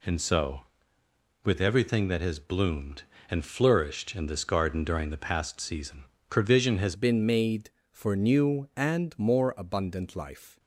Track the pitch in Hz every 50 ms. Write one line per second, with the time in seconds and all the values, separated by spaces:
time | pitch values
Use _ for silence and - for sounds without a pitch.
0 | - - 87 80 - - 90 82 73 67 67 67 - _ _ _ _ _ _ _
1 | _ _ _ _ _ _ _ _ _ 107 92 - 95 104 113 131 113 - 117 110
2 | 101 92 90 80 85 90 80 76 - - 92 92 98 90 80 71 69 69 69 -
3 | - _ _ - - - 92 85 78 - - - 120 131 120 92 76 73 - -
4 | - - - 98 78 73 76 76 - - 92 82 80 78 78 80 80 82 85 80
5 | 78 76 78 76 - - 87 82 80 - - - - - 87 78 73 - - 71
6 | 69 _ _ _ _ _ - 120 104 104 127 127 123 127 110 92 101 98 87 95
7 | - 120 117 113 107 113 117 113 113 113 110 107 - - _ _ _ _ _ -
8 | - 110 101 98 101 117 135 143 143 143 143 139 139 - _ 127 139 151 165 170
9 | 175 160 - - 104 113 123 131 131 127 - - 92 87 101 98 98 92 87 92
10 | 92 90 - 92 76 71 69 - - - - _ _